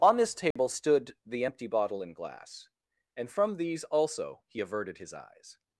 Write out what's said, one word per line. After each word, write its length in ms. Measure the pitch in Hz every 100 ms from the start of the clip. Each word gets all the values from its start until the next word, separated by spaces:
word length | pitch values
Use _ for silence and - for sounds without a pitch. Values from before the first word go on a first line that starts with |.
On 160 | 185 240
this 160 | 226
table 340 | - 175 135 127
stood 460 | - 156 147 123 - 107
the 180 | 120
empty 240 | 123 - 117
bottle 340 | 110 101 98
and 140 | 87 80
glass, 540 | 82 64 - - - _ _ _ _ -
and 120 | 120
from 260 | - 208 190
these 280 | 170 160
also 600 | - 151 156 - 73 67 _
he 140 | 113
averted 380 | 92 107 92 85
his 180 | 85
eyes. 440 | 76 52 - - - _